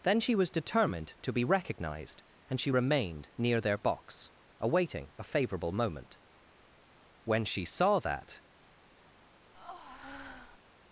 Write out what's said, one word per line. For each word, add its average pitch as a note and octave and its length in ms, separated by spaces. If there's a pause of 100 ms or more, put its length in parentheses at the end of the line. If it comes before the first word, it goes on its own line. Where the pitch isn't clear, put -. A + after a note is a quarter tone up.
Then A3 160
she A#3 160
was F#3+ 160
determined C#3 680
to B2 120
be A#2+ 120
recognized G2 760 (260)
and B2+ 100
she C#3 120
remained B2 680
near A#2 240
their G#2 160
box, - 540 (280)
awaiting B2 500 (100)
a - 40
favorable F2+ 500
moment. F#2 460 (1040)
When A2 200
she F#2 200
saw F#3+ 340
that - 420 (2500)